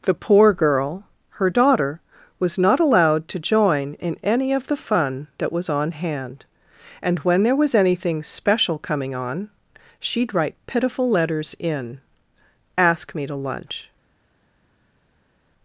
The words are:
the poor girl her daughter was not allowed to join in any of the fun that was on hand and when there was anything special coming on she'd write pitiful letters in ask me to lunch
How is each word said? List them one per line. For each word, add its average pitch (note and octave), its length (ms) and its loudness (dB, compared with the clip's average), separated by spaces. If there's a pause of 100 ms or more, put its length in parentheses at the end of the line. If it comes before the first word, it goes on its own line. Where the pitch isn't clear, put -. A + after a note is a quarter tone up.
the F#3 120 0
poor G#3+ 360 6
girl D3 520 0 (280)
her F#3+ 180 0
daughter F3+ 500 2 (400)
was F3 180 -2
not F#3+ 220 4
allowed E3+ 480 4
to F#3+ 120 -8
join D#3 560 0
in - 280 -6
any C4 280 0
of C4+ 140 -2
the D4 100 -2
fun D3 520 -2 (100)
that - 140 -4
was F3 180 -4
on D3+ 220 -2
hand D3 540 -8 (560)
and F3 180 0
when F3+ 240 2
there A#3+ 120 2
was C#4+ 200 2
anything F3+ 480 2
special - 560 0
coming C#3 340 -4
on B2+ 360 -6 (500)
she'd - 340 -4
write D#3+ 220 0 (100)
pitiful B3+ 420 -2
letters E3 520 0
in C3+ 400 -6 (760)
ask E3+ 360 0
me D3 140 -6
to D3 80 -8
lunch - 560 -8 (1700)